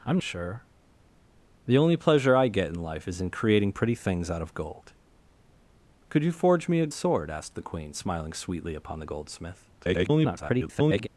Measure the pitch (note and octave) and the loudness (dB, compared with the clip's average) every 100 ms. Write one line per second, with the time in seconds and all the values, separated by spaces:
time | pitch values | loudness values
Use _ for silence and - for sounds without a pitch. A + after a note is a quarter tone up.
0 | - F3 - F2 F2 A2+ _ _ _ _ | 0 -2 -2 -8 -8 -8 _ _ _ _
1 | _ _ _ _ _ _ - B2+ E3 E3 | _ _ _ _ _ _ 2 4 6 4
2 | - D3+ C3 B2+ C3 F#2+ E2 E2+ E2 D#2+ | 4 4 6 6 6 2 -2 -4 -6 -6
3 | - E2+ F2+ - A2+ G#2+ G2+ - A#2 A#2+ | -6 -6 -6 0 4 4 4 0 -2 0
4 | G#2 F2 E2+ E2+ D#2 - D#2 - - _ | -2 -2 -2 -6 -6 -8 -10 -10 -20 _
5 | _ _ _ _ _ _ _ _ _ _ | _ _ _ _ _ _ _ _ _ _
6 | _ D3+ D#3+ E3 F3+ F3 - E3+ D#3 - | _ 0 0 2 4 4 2 0 0 -2
7 | F3+ B2+ D2+ D#2 - - - E2+ D2+ - | 0 0 -2 -8 -8 -12 -8 -10 -8 -8
8 | G2 E2+ D#2 - - E2+ D#2+ D#2 - D#2 | -4 -4 -6 -8 -8 -6 -6 -10 -10 -12
9 | D2+ D2+ D2+ - D#2+ F#2 _ _ - F2+ | -8 -10 -10 -12 -14 -14 _ _ -2 0
10 | F#2 D3+ D3+ E2+ - B2 - - D3 G3 | 2 2 2 0 -6 -6 -4 0 2 2
11 | - | -2